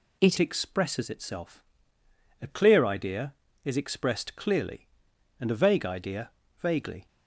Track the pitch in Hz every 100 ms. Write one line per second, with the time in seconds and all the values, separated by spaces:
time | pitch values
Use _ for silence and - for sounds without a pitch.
0 | _ _ 190 - 170 - - - 170 -
1 | 117 - - 90 82 - _ _ _ _
2 | _ _ _ _ 139 - 202 202 113 98
3 | 95 95 139 _ _ _ - 127 143 -
4 | 131 117 - - - 190 95 - _ _
5 | _ _ _ _ 120 110 196 202 92 92
6 | 95 98 117 _ _ _ 175 160 - -
7 | - _